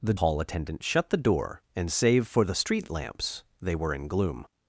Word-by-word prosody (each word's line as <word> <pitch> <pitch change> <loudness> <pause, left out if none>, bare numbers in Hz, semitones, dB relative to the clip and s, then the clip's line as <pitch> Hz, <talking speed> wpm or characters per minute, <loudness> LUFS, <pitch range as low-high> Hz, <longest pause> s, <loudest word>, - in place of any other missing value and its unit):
The 110 -1 +2
hall 80 -5 +2
attendant 80 -1 -5
shut - - +2
the - - +3
door, - - 0
and 85 -2 -3
save 120 +7 +5
for 115 -3 +4
the 95 - -3
street 220 -3 +1
lamps 75 -3 -5 0.2
they 90 -2 -2
were 80 -1 -1
in 70 +1 -7
gloom. 90 -7 -2
90 Hz, 205 wpm, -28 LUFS, 80-110 Hz, 0.2 s, save